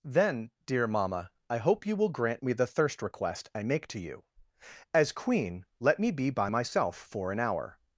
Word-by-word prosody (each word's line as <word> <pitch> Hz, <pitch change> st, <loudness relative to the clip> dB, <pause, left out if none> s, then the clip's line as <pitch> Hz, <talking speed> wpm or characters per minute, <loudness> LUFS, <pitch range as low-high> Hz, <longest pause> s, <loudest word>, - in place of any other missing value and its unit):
"Then, 125 Hz, -4 st, +2 dB, 0.2 s
dear 125 Hz, -3 st, +2 dB
Mamma, 95 Hz, -4 st, -1 dB, 0.2 s
I 120 Hz, -, 0 dB
hope 205 Hz, -, +3 dB
you 215 Hz, +1 st, 0 dB
will 215 Hz, +1 st, +3 dB
grant 120 Hz, -6 st, -1 dB
me 130 Hz, -2 st, +1 dB
the 125 Hz, -, +3 dB
thirst 145 Hz, +3 st, +1 dB
request -, -, -4 dB
I 110 Hz, -, -5 dB
make 140 Hz, +9 st, 0 dB
to 110 Hz, -, -7 dB
you, 85 Hz, -, -11 dB, 0.7 s
as 155 Hz, -3 st, +6 dB
Queen. 95 Hz, -, -1 dB
Let 130 Hz, +10 st, +5 dB
me 225 Hz, +3 st, +3 dB
be 135 Hz, -3 st, 0 dB
by 100 Hz, -6 st, 0 dB
myself 115 Hz, -5 st, +1 dB
for 95 Hz, -3 st, -5 dB
an 105 Hz, -, -3 dB
hour." 115 Hz, -3 st, -2 dB
120 Hz, 195 wpm, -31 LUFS, 105-145 Hz, 0.7 s, as